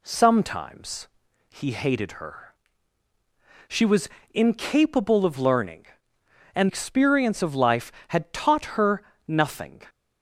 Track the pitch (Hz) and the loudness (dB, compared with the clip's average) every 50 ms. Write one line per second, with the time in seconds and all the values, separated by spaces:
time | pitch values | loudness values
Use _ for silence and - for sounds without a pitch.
0 | _ - - - 233 233 226 220 185 - - 90 71 - - - - - - - | _ -12 0 4 4 6 6 4 0 0 -6 -10 -10 -12 -18 -18 -14 -14 -14 -14
1 | - _ _ _ _ _ _ _ _ _ _ - - 139 113 - - 143 131 104 | -14 _ _ _ _ _ _ _ _ _ _ -8 -6 -6 -6 -2 -2 -2 -2 -2
2 | 104 87 - - 78 78 - - - - _ _ _ _ _ _ _ _ _ _ | -4 -8 -8 -14 -14 -14 -14 -18 -20 -20 _ _ _ _ _ _ _ _ _ _
3 | _ _ _ _ _ _ _ _ _ _ - - - _ - - 233 208 208 196 | _ _ _ _ _ _ _ _ _ _ -20 -20 -18 _ -2 0 2 4 4 2
4 | - - - - _ _ _ 202 226 233 - - - - - 294 311 302 - 269 | 0 -6 -16 -20 _ _ _ 2 2 2 2 0 -6 0 2 2 2 2 2 -2
5 | 202 - 226 208 190 180 143 127 131 131 127 123 104 87 80 90 _ - _ _ | 2 2 2 2 2 0 0 0 2 2 2 2 0 -6 -10 -18 _ -20 _ _
6 | _ _ _ _ _ _ _ _ _ _ _ - 196 190 - - - - - 262 | _ _ _ _ _ _ _ _ _ _ _ 0 0 0 -2 -4 -12 -4 0 2
7 | 269 277 285 277 254 226 202 - 185 160 139 135 127 120 117 120 - - - - | 2 2 2 2 0 -2 -2 -2 -4 -4 0 2 2 2 2 0 -2 -10 -20 -20
8 | - _ - 170 160 _ - - - 294 302 302 - - - - 208 202 208 190 | -10 _ -4 -4 -4 _ -12 -2 2 2 2 2 0 -6 -2 0 0 0 0 -2
9 | _ _ _ _ _ - 160 156 151 - - - 78 67 65 - - - _ _ | _ _ _ _ _ -4 0 0 0 0 -2 -12 -14 -16 -16 -20 -20 -20 _ _
10 | _ _ _ _ | _ _ _ _